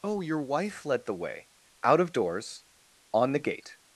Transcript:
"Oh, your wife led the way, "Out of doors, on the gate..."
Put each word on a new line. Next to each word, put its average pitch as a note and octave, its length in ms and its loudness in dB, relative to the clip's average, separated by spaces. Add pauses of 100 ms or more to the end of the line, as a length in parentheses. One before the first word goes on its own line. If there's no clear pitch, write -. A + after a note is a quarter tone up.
"Oh, G3+ 180 -4
your D#3 200 -2
wife D3+ 440 -4
led C3+ 200 0
the A2 80 -4
way, E2+ 340 -8 (360)
"Out C#3 160 6
of F3 120 0
doors, F#2+ 520 -2 (500)
on A#2+ 180 4
the D3 80 0
gate..." - 380 -6 (180)